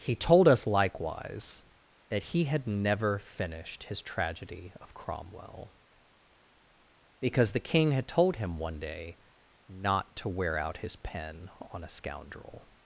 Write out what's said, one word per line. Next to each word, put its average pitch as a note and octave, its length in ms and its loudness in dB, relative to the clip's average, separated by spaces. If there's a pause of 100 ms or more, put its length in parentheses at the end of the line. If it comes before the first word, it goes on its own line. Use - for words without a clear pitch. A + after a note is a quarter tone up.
He B2 120 0
told F3 320 8
us C3 180 8
likewise G2 960 0 (480)
that G#2 140 0
he E3+ 220 2
had C#3 200 0
never G#2 540 2
finished - 640 -8
his - 180 -8
tragedy F2 800 -6
of - 140 -20
Cromwell, - 800 -10 (1500)
because A#2+ 320 4
the A#2+ 80 0
king D#3+ 320 4
had C3+ 160 0
told F3 300 4
him F2+ 200 -4
one D#2+ 220 -4
day E2 380 -8 (520)
not G2 460 -2
to - 120 -6
wear F2+ 300 -2
out D#2 200 -4
his - 180 -8
pen D#2+ 560 -10 (200)
on F2 120 -10
a D#2 60 -12
scoundrel. - 760 -10 (200)